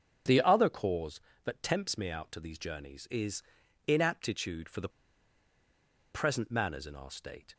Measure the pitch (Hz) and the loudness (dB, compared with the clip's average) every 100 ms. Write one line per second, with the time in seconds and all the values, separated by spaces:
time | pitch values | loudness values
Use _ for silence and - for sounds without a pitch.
0 | _ _ - 131 180 214 214 - 101 87 | _ _ 4 6 8 8 6 2 0 0
1 | 78 - - _ - - - 180 190 - | -2 -10 -20 _ -8 -6 0 0 0 -4
2 | 92 80 78 85 80 78 85 76 69 69 | -4 -4 -8 -10 -10 -8 -8 -8 -10 -16
3 | - 113 104 95 _ _ _ _ - 151 | -6 -4 -2 -4 _ _ _ _ 2 2
4 | 165 - - 104 - 82 82 - 87 _ | 2 0 -4 -4 -4 -6 -6 -6 -8 _
5 | _ _ _ _ _ _ _ _ _ _ | _ _ _ _ _ _ _ _ _ _
6 | _ - 151 127 113 117 98 71 73 71 | _ -2 0 0 0 0 0 -4 -10 -12
7 | 67 - 69 64 - | -12 -12 -12 -14 -16